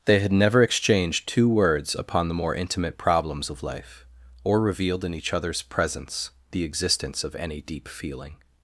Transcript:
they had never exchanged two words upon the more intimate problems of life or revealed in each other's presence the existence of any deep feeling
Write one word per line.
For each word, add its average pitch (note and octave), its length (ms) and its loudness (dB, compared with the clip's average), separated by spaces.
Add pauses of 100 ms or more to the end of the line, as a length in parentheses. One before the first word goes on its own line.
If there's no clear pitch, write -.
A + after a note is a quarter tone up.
they G#2 140 6
had G2 120 0
never G#2 320 6
exchanged F#2+ 640 2
two A#2+ 220 4
words F2 440 2
upon - 340 -2
the E2+ 60 -2
more E2+ 220 -2
intimate F2 400 -4
problems D#2+ 540 0
of D2+ 120 -10
life - 440 -10 (380)
or G#2 180 4
revealed F#2 420 0
in F2 100 -4
each D#2+ 200 -6
other's E2+ 280 -2
presence - 680 -4 (220)
the F2 120 -2
existence D#2 600 -4
of - 120 -8
any E2 260 -8
deep D2+ 260 -10
feeling C#2 460 -10 (300)